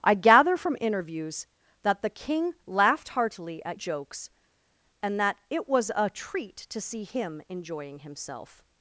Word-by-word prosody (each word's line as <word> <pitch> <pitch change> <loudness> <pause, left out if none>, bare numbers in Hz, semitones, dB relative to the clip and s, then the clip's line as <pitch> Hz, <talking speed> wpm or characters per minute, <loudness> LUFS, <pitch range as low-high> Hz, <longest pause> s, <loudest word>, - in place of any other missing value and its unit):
I 210 - +7
gather 235 - +9
from 345 -6 -3
interviews 165 -8 -4 0.4
That 200 -1 +1
the 215 - -1
King 320 +9 -3
"laughed 205 +9 +3
heartily" 185 -10 -4
at 175 +3 -8
jokes, 155 -8 -8 0.7
And 205 0 -2
that 200 0 +2
"it 325 0 -4
was 255 -5 +2
a 210 0 +2
treat 225 - -8
to 220 - -6
see 220 +1 -7
him 185 -9 -6
enjoying 160 -5 -10
himself." 145 -1 -13
205 Hz, 150 wpm, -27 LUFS, 170-235 Hz, 0.7 s, gather